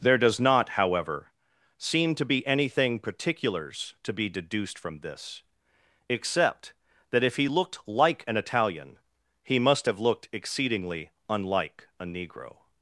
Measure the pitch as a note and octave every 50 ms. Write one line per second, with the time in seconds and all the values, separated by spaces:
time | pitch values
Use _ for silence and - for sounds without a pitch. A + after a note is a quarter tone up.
0 | - B2+ C3 A#2+ B2 A#2 G#2 - B2+ C3+ C3+ B2 A2+ - - - G2 F#2 F2+ F2
1 | D#2+ D#2+ D2+ C#2+ - _ _ _ _ _ _ _ _ _ _ _ - - - D#3+
2 | E3 E3 D#3 - D3 B2 C#3 C3 - C#3 C3+ C#3 C#3+ B2+ - D3+ C3+ B2 A#2+ G#2+
3 | - A2 F2+ - - F3 D#3+ - - A#2+ F#2+ E2+ D2+ C#2 - - - - - _
4 | - - G#2 G#2+ G#2+ G2+ F2 F#2+ E2+ E2 A2 G#2+ G2+ F#2 - - - E2+ D#2+ D2+
5 | D2 D#2 C#2+ - - - - - _ _ _ _ _ _ _ _ _ _ _ _
6 | _ - B2 A2+ - - - E3+ E3+ A2+ - _ - - _ _ _ _ _ _
7 | _ _ - B2 B2 B2+ - - C#3 C#3 C#3 F3 F#3 - - - _ - G#2+ A#2
8 | D3+ E3 D#3 - - - A2 G#2+ G2+ - - A#2+ A2+ G#2 F2 D#2 C#2 C2+ - _
9 | _ _ _ _ _ _ _ _ _ - C3+ B2 A#2+ C3+ C#3+ - - B2 G#2 F#2+
10 | A2 A#2+ G#2+ - - - - G#2 - - - - C3+ B2 A2+ G2 F2+ F2 E2+ D#2+
11 | D#2 - _ _ _ - G#2+ G#2 F#2+ F#2+ F#2+ F#2+ E2 D2 _ - - _ _ _
12 | F#2 F2 E2+ F2+ F2+ D#2+ - - B1+ A#1+ - _ _ _ _ _